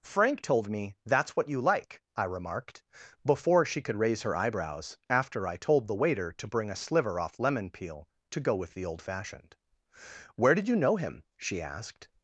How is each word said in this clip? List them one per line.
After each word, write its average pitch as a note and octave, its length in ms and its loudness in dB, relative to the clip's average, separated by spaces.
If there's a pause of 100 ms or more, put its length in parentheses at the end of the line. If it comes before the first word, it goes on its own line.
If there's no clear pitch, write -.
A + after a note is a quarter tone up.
"Frank B3 380 2
told A2+ 300 2
me G2+ 340 -6
that's C3 320 2
what D3 140 0
you C3+ 100 -2
like," - 420 0 (140)
I G#2+ 100 0
remarked, F2+ 580 -8 (400)
before E3 400 4
she D3+ 180 -2
could A#2+ 140 -4
raise A2+ 280 0
her A2 120 0
eyebrows E2+ 640 -4 (120)
after B2 380 0
I F2 80 -4
told C3 320 2
the G#2+ 80 -2
waiter G2+ 380 0
to - 140 -12
bring A2 220 -2
a F#2+ 60 -6
sliver A#2 420 0
off E2+ 220 -4
lemon A#2 300 -2
peel D#2 400 -12 (220)
to D#3+ 100 -4
go C3 140 2
with F#2 180 -6
the F#2 120 -6
old E2 160 -6
fashioned. - 540 -10 (800)
"Where B2+ 180 8
did G3 140 2
you B3 80 2
know F3+ 220 4
him?" G#2+ 260 -6 (140)
she F#2 240 -4
asked. D#2 480 -10 (140)